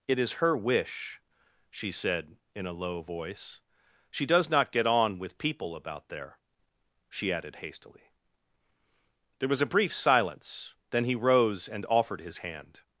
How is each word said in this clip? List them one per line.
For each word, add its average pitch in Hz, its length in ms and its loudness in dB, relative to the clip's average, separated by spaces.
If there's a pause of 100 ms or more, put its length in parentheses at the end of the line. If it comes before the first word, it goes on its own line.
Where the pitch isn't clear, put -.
"It 131 120 2
is 120 140 0
her 165 220 2
wish," 110 640 -2 (480)
she - 220 -8
said 85 440 -4 (200)
in 98 100 -6
a 87 80 -6
low 87 280 -6
voice. 85 580 -8 (500)
"She - 160 -4
does 165 240 4
not 143 220 4
get 117 140 2
on 113 340 4
with 90 180 -8
people 101 380 -4
about 76 340 -10
there," 71 280 -10 (720)
she 98 220 -2
added 78 260 -4
hastily. - 540 -16 (1300)
There 135 100 -2
was 135 120 0
a 143 40 4
brief 190 280 2
silence, - 840 0 (160)
then 120 140 2
he 127 100 0
rose 117 520 4
and 104 220 -8
offered 113 320 2
his 82 180 -10
hand. 76 420 -12 (180)